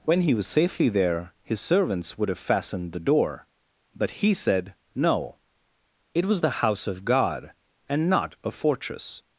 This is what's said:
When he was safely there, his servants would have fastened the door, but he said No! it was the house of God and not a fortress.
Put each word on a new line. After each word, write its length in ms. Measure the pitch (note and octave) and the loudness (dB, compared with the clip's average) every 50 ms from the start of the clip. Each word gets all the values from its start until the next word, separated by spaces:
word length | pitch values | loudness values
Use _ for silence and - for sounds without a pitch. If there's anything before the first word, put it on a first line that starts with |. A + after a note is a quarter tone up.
| _ | _
When 180 | - E3 F#3 | 2 2 4
he 120 | F3 E3 B2 | 4 4 2
was 140 | G#2+ F#2+ | 2 0
safely 420 | - - D3 E3+ F3 - - D#3+ B2 | 2 2 2 2 2 2 2 0 2
there, 440 | G2 G2+ F#2 F2 E2+ E2+ F2 E2+ _ _ _ | 4 4 2 2 2 0 -4 -8 _ _ _
his 160 | - A#2 | -4 -4
servants 600 | G#2 - - F3 G3+ F#3+ B2+ G2 F2 E2+ - - | -4 0 2 2 2 2 0 -2 -4 -4 -6 -4
would 120 | - G#2+ F#2+ | -2 -2 -2
have 100 | F2+ - | -2 -6
fastened 540 | - - A2+ G2 - - - F#2 F2+ E2+ | 0 0 0 0 0 -4 -4 -4 -6 -6
the 60 | E2 F2 | -8 -4
door, 480 | E2 C3 D3+ D3+ G2+ D#2 C#2 B1 - _ _ _ _ _ _ _ _ _ _ | 0 2 2 2 2 0 -4 -10 -16 _ _ _ _ _ _ _ _ _ _
but 160 | - G#2+ - | -4 -4 -4
he 220 | - - - G#3+ | -2 0 0 2
said 420 | G3+ - - A#2 G2 F#2 F2+ G2 - _ _ _ _ | 2 2 2 2 0 0 -2 -6 -18 _ _ _ _
No! 420 | - D#3 E3+ C3 F2 C#2+ A#1+ - _ _ _ _ _ _ _ _ _ _ _ _ _ _ _ _ | 0 2 2 2 0 -2 -6 -12 _ _ _ _ _ _ _ _ _ _ _ _ _ _ _ _
it 120 | E3+ F3 | -2 0
was 160 | G3 G#3+ F3 | 0 0 0
the 220 | E3 C#3+ - - | 0 -2 0 0
house 260 | - A2 G#2 - - | 0 0 0 0 -4
of 180 | G#2+ F#2 F#2 G2 | -6 -6 -4 -2
God 460 | A2+ B2 C3+ A#2 F2+ D2+ B1 C2+ D#2 - _ _ _ _ _ _ | 0 2 2 2 0 -2 -6 -10 -14 -20 _ _ _ _ _ _
and 220 | - C#3 D3+ D#3+ F3 | -4 -2 0 2 2
not 260 | F#3+ C#3 E2 D#2 - _ - | 2 0 0 -4 -10 _ -8
a 80 | G#2+ | -8
fortress. 720 | - - - D3+ C3+ - - - - - - - - - _ _ _ | -6 0 0 0 0 0 -6 -10 -10 -10 -10 -12 -12 -14 _ _ _